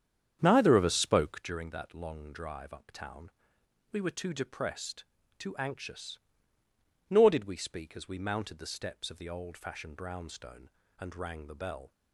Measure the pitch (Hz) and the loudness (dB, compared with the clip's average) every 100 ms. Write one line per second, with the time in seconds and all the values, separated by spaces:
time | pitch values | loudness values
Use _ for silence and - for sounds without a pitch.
0 | _ _ _ _ 160 247 202 110 87 - | _ _ _ _ 8 8 10 8 8 2
1 | - 98 73 - - 85 82 82 - 85 | 4 4 4 -6 -8 -8 -8 -10 -10 -10
2 | 82 78 76 71 80 71 71 73 - - | -10 -10 -12 -10 -10 -10 -12 -16 -18 -14
3 | 65 67 87 _ _ _ _ _ _ 214 | -12 -12 -18 _ _ _ _ _ _ -4
4 | 180 - 185 143 - - 110 - - - | -4 -4 -6 -4 -6 -4 -6 -4 -12 -12
5 | - _ _ _ 101 113 135 131 - - | -20 _ _ _ -10 -6 -6 -6 -12 -12
6 | - - _ _ _ _ _ _ _ _ | -14 -16 _ _ _ _ _ _ _ _
7 | _ 196 226 151 101 87 - 87 80 - | _ 8 8 8 -2 -8 -8 -8 -10 -12
8 | - 92 101 104 104 78 80 - 95 - | -8 -6 -2 -2 -4 -10 -10 -8 -8 -8
9 | - 90 85 87 87 85 92 - 82 73 | -12 -10 -10 -8 -10 -10 -12 -10 -14 -10
10 | 90 90 82 - 62 60 64 _ _ _ | -8 -8 -10 -12 -16 -18 -20 _ _ _
11 | 92 82 87 80 73 76 92 69 67 _ | -12 -8 -8 -8 -12 -8 -8 -8 -14 _
12 | _ | _